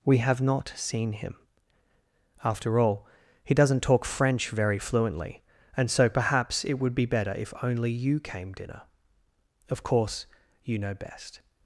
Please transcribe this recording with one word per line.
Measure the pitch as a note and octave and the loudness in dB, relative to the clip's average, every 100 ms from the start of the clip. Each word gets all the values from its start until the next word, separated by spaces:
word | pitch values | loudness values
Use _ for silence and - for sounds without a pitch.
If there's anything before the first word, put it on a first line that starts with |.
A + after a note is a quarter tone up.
We | - C3 | 6 4
have | B2 B2+ | 4 2
not | C3 C3+ - | 2 0 -4
seen | - - A2+ A2+ | -8 -6 -4 -4
him. | G#2 F#2+ - _ _ _ _ _ _ _ _ _ _ | -4 -10 -12 _ _ _ _ _ _ _ _ _ _
After | A#2 G#2+ A#2+ A2+ | -4 -2 0 2
all | A2+ G2+ - _ _ _ | 2 0 -8 _ _ _
he | - | 0
doesn't | C#3+ C#3+ C3 | 4 6 4
talk | - B2 | 4 4
french | - - C3+ B2+ - | 2 0 2 2 -2
very | A2 G#2 G2+ | 0 0 0
fluently | - A#2 A2+ D#2+ D#2 - _ _ _ - | 0 0 0 -2 -8 -12 _ _ _ -4
and | B2 | 0
so | - C3+ | 4 4
perhaps | C3+ - C#3 A#2+ - | 4 2 0 0 -4
it | - | -2
would | C3 B2+ | -2 0
be | B2+ | 0
better | A#2+ A#2 G2+ | 0 0 -2
if | G2 G#2+ - | -4 -8 -6
only | B2 A#2+ A#2+ | -4 -2 -2
you | A#2+ C3 D3+ | -2 -2 -2
came | - F#2+ F#2+ | -4 -10 -10
dinner. | F#2 F#2 - - _ _ _ _ _ _ _ - | -12 -14 -14 -18 _ _ _ _ _ _ _ -8
Of | B2 | -8
course | - A#2+ G#2+ - - _ _ _ | 0 0 0 -6 -12 _ _ _
you | - A2 | -6 -4
know | G2+ | -4
best. | G2 - - - - _ _ | -8 -12 -14 -18 -20 _ _